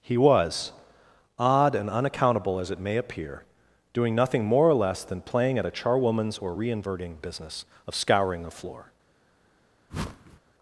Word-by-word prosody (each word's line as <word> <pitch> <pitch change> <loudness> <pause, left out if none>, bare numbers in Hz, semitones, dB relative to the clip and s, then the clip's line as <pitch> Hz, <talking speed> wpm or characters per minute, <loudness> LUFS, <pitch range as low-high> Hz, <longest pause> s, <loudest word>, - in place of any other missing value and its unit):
He 120 - -3
was, 125 - +4 0.7
odd 135 +4 +4
and 105 +1 -2
unaccountable 120 -5 +1
as 90 +1 -6
it - - -6
may 100 +4 -3
appear, 80 - -7 0.5
doing 120 -2 0
nothing 130 0 +2
more 130 +9 +5
or 160 - +7
less 95 -9 0
than 95 -2 -9
playing 125 +4 0
at 105 - -1
a 85 - -4
charwoman's 115 -3 0
or 90 -4 -7
reinverting 95 -6 -6
business 80 -2 -10 0.2
of - - -9
scouring 95 -4 +2
the 80 - -12
floor. - - -15
110 Hz, 145 wpm, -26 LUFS, 95-125 Hz, 0.7 s, or